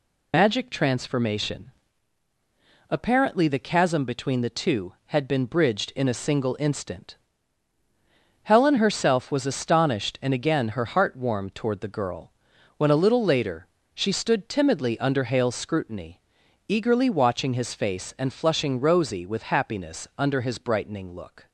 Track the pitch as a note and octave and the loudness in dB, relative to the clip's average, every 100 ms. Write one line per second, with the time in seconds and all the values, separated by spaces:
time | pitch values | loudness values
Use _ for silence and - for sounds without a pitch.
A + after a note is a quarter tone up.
0 | _ _ _ D3+ G#3 A#3 - - C#3+ B2+ | _ _ _ 4 4 2 -6 -2 0 0
1 | - B2+ A2+ G#2 - - - _ _ _ | -2 -2 0 -2 -4 -8 -12 _ _ _
2 | _ _ _ _ _ _ _ _ _ D#3 | _ _ _ _ _ _ _ _ _ -4
3 | - B3+ C4+ - D#3 C3+ - F3 F3+ D#3+ | 2 2 2 2 0 0 0 2 2 0
4 | B2 A#2+ - B2+ A#2+ - - A#2+ F2+ _ | -2 -4 -2 -2 -2 -2 -2 -2 -4 _
5 | _ D3+ C3 C#3 B2 E3 D3 G#2 - - | _ -2 0 -2 0 2 2 2 -6 -2
6 | C3+ A#2 - C#3+ B2+ - D3 C#3+ - F2+ | -2 0 0 0 0 -2 -2 -2 -8 -12
7 | - - _ _ _ _ _ _ _ _ | -14 -20 _ _ _ _ _ _ _ _
8 | _ _ _ _ - A3 C#4 C#4 G#3+ - | _ _ _ _ 4 6 6 4 2 2
9 | D#3+ B2+ - C#3 C3+ - - E3 D#3+ G#2+ | 2 2 0 -4 -2 -6 2 4 4 0
10 | - - C3+ C3 C#3+ D#3 A2+ B2 A#2 F3+ | -4 -4 -2 0 2 2 0 -2 -2 0
11 | F#3+ C3+ B2 G#2 G2 - A2+ G2+ G2+ G#2+ | 0 -2 -4 -2 -6 -6 -4 -4 -6 -6
12 | F#2+ E2+ - _ _ _ _ _ D3 D3+ | -6 -6 -14 _ _ _ _ _ 2 4
13 | G3 B3 G3+ C3 G#2 E2 - _ _ - | 4 2 2 2 0 -6 -14 _ _ -6
14 | G3 F#3 - A3+ - - C#4+ F#3+ B2+ A2+ | -4 -2 -2 -2 -2 0 2 2 -2 0
15 | C3 C#3 A#2+ C3 B2 - - D#3+ - G#2+ | 0 0 0 2 0 -2 -2 -2 -2 -10
16 | E2 - _ _ _ _ - G#3+ A#3 A#3+ | -12 -18 _ _ _ _ -4 -2 2 2
17 | C4 E3+ B2 - C#3 B2 A#2 - A2 F#2 | 2 4 2 2 -2 -2 -4 -2 -4 -4
18 | - - C3 - D#3+ D#3 D3 B2+ C#3+ F3+ | -10 -6 -6 0 -2 0 -2 0 2 2
19 | C#3 F#2+ F2+ A2 - D3+ - G#2+ D#2+ E2 | 0 -6 -6 -8 -2 -2 -2 -8 -8 -14
20 | - - C#3 C3+ B2 A#2 - A2 F#2 G2+ | -16 -4 -2 0 -4 -6 0 -2 -2 -10
21 | F#2 F2 D#2 - _ | -10 -14 -16 -20 _